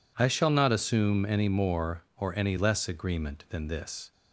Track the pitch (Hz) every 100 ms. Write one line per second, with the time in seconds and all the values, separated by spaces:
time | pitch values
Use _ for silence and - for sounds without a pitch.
0 | _ - 127 - 160 147 139 107 - 113
1 | 104 101 101 104 104 98 98 85 82 85
2 | _ - 95 92 101 92 104 104 - 82
3 | 92 85 76 71 - 85 76 80 - -
4 | - _ _